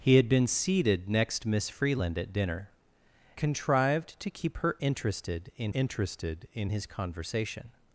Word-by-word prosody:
He 130 -2 +8
had 130 -2 +9
been 130 0 +5
seated 110 - +3
next 110 +4 +1
Miss 105 -1 +1
Freeland 130 -13 0
at 85 +3 -5
dinner, 95 -1 -2 0.6
contrived 145 +1 +2
to 200 - -4
keep 165 -2 -5
her 170 0 +1
interested 105 - -2
in 110 -4 -3
interested 95 -10 -3
in 105 -4 -4
his 105 -2 -3
conversation. 95 +7 -5
110 Hz, 145 wpm, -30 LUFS, 95-135 Hz, 0.6 s, had